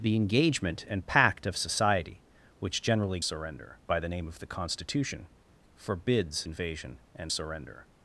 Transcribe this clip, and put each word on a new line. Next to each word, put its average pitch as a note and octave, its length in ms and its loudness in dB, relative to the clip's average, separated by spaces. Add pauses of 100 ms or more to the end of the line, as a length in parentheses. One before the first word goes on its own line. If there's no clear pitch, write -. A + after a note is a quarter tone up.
The A2 140 4
engagement A2 720 2
and G2 180 -2
pact B2+ 400 6
of F#2 120 -2
society, F#2 640 0 (380)
which G2 220 -4
generally G2+ 420 2
surrender D#2 600 -8
by E2+ 160 2
the E2 80 -2
name E2+ 220 -4
of E2 100 -14
the E2+ 60 -10
Constitution, - 800 -4 (480)
forbids F#2+ 720 0
invasion D#2+ 540 -6 (160)
and E2 160 -6
surrender. D#2 560 -8 (160)